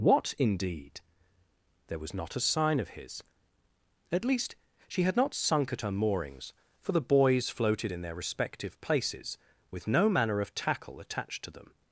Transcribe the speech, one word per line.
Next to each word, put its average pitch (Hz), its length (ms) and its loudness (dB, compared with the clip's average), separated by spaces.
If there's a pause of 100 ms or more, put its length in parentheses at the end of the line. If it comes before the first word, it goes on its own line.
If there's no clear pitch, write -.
What, 254 380 4
indeed? 92 600 -2 (840)
There 82 140 -6
was 78 120 -8
not 87 240 -6
a 131 40 -4
sign 156 400 2
of 101 100 -4
his. - 320 -14 (920)
At 180 140 0
least, 254 300 -2 (320)
she - 160 0
had 180 120 2
not - 200 2
sunk 147 360 2
at - 100 -4
her 107 120 -2
moorings, 92 640 0 (260)
for - 140 -2
the 170 80 4
buoys 131 480 4
floated 107 420 0
in 87 120 -4
their 85 120 -6
respective - 680 -6
places, - 600 -4 (320)
with 92 160 -6
no 160 200 4
manner 113 320 2
of 101 140 -2
tackle - 460 -4
attached - 460 -8
to 87 40 -12
them. - 220 -18 (200)